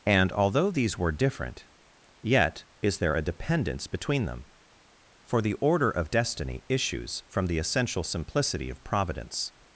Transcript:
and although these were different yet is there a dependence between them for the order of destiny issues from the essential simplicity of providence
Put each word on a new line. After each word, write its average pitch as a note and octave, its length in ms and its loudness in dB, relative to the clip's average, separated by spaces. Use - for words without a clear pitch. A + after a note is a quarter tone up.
and F#2 260 6
although A2 400 2
these B2+ 260 0
were E2+ 140 2
different D2+ 540 -2
yet G#2 440 2
is G2+ 160 0
there D#2 180 2
a D#2+ 60 2
dependence F2 680 -2
between C#3+ 380 -2
them B1 200 -8
for A#2 180 0
the G#2+ 140 0
order D3 340 2
of E2+ 200 -2
destiny D#2+ 580 -2
issues A#1+ 640 -4
from F#2+ 180 0
the E2 120 0
essential G2 440 -2
simplicity F#2 680 -4
of - 140 -12
providence E2+ 680 -4